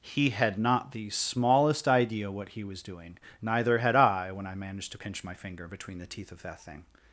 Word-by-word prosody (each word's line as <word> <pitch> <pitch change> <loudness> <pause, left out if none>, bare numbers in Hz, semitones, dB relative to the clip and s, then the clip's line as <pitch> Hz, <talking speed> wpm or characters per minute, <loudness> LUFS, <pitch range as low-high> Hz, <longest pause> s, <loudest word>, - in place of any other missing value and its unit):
He 140 -1 0
had 110 -2 0
not 125 +4 +1
the 110 -4 -10
smallest 135 +7 +2
idea 110 -6 +2
what 100 -1 -10
he 110 - -11
was 95 -2 -11
doing; 85 -2 -16 0.2
neither 120 +2 +1
had 120 +1 +1
I 95 -9 +5
when 95 0 -10
I 95 - -11
managed 95 0 -10
to - - -15
pinch 100 -2 -10
my 90 -1 -11
finger 90 -3 -14
between 95 0 -13
the 90 - -14
teeth - - -13
of - - -19
that - - -13
thing. - - -18
105 Hz, 220 wpm, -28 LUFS, 95-120 Hz, 0.2 s, I